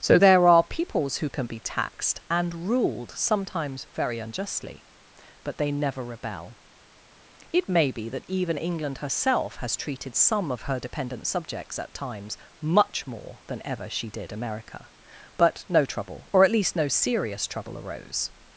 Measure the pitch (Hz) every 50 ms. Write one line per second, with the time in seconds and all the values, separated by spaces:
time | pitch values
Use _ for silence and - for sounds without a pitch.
0 | - - 190 175 196 190 190 180 175 175 170 170 170 - - - 349 - - 190
1 | 143 139 - - 156 139 - - 123 117 117 113 - - - 123 110 107 - -
2 | - - - - - - 170 175 175 175 170 165 170 190 240 262 233 156 113 110
3 | 120 - - - - - 220 202 190 - - 175 151 143 135 131 - - - -
4 | 147 127 117 117 110 113 113 - 202 - - - - - - - - - - -
5 | - - - - - - - - - 147 139 - 151 147 143 143 147 139 131 131
6 | 123 120 120 - - 113 101 82 85 90 120 - - - - - - - - -
7 | - - - - - - - - - - - 349 - - 180 175 151 135 120 117
8 | 107 113 117 123 - - 190 185 180 165 165 147 - 180 175 160 156 143 135 -
9 | - 139 - - - 262 254 151 - 101 - - - 120 - - - 156 135 -
10 | - 135 - - - - 226 208 185 147 127 120 - - 135 127 - 123 - -
11 | 131 127 127 90 - - - 180 156 - 120 95 - - - - 82 - - -
12 | 147 127 113 104 101 107 - - - - - - 151 156 165 208 208 - - -
13 | - 139 120 - - - 120 - - - 131 110 - 147 131 117 98 104 - -
14 | - 107 - 110 92 - 107 107 120 113 107 107 - - - - - - - -
15 | - - - - - - - - 170 - - - - - 180 160 139 - - 117
16 | 98 - 82 - - - - 185 190 185 226 220 190 - - 180 151 143 - -
17 | - 247 247 208 135 107 98 98 - - - 113 101 110 107 110 107 95 80 60
18 | 50 - - - - - - - - - -